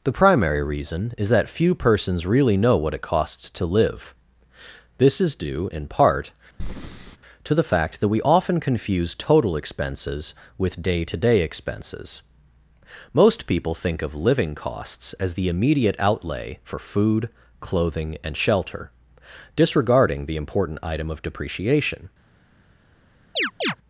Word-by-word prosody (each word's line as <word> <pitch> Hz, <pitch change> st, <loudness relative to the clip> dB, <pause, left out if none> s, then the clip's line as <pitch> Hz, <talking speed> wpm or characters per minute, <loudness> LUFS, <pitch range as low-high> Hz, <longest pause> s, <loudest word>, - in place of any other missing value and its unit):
The 135 Hz, -, 0 dB
primary 120 Hz, -, +4 dB
reason 75 Hz, +10 st, -5 dB
is 105 Hz, -4 st, -3 dB
that -, -, +3 dB
few 175 Hz, +2 st, +1 dB
persons 95 Hz, -, +1 dB
really 115 Hz, 0 st, +3 dB
know 120 Hz, +5 st, +5 dB
what 75 Hz, 0 st, -2 dB
it -, -, -12 dB
costs -, -, -2 dB
to 90 Hz, -, -2 dB
live. 105 Hz, +7 st, 0 dB, 0.8 s
This 135 Hz, +7 st, +6 dB
is 170 Hz, -7 st, +2 dB
due, 75 Hz, +7 st, -5 dB
in 75 Hz, -2 st, -9 dB
part, -, -, +2 dB, 1.1 s
to 150 Hz, -, -1 dB
the 165 Hz, +2 st, +3 dB
fact 80 Hz, -, -1 dB
that 105 Hz, -, +2 dB
we 110 Hz, +1 st, 0 dB
often 175 Hz, +4 st, +3 dB
confuse 100 Hz, -, -2 dB
total 150 Hz, -, +3 dB
expenses 70 Hz, +1 st, -4 dB, 0.2 s
with 90 Hz, -2 st, -3 dB
day 85 Hz, -1 st, -1 dB
to -, -, -5 dB
day 120 Hz, -1 st, +4 dB
expenses. 80 Hz, -, -3 dB, 0.9 s
Most -, -, +6 dB
people 85 Hz, -1 st, -2 dB
think 80 Hz, 0 st, -4 dB
of -, -, -6 dB
living 75 Hz, -, 0 dB
costs -, -, -4 dB
as 90 Hz, -3 st, -3 dB
the 90 Hz, -1 st, -2 dB
immediate 110 Hz, -, +2 dB
outlay -, -, -2 dB
for -, -, -10 dB
food, 110 Hz, +3 st, 0 dB, 0.3 s
clothing, 80 Hz, -2 st, -3 dB
and -, -, -7 dB
shelter, -, -, -1 dB, 0.6 s
disregarding 125 Hz, -, +4 dB
the 80 Hz, +2 st, -5 dB
important 75 Hz, 0 st, -4 dB
item 80 Hz, -2 st, -6 dB
of 80 Hz, -, -9 dB
depreciation. 135 Hz, +9 st, -2 dB
95 Hz, 135 wpm, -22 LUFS, 80-125 Hz, 1.1 s, This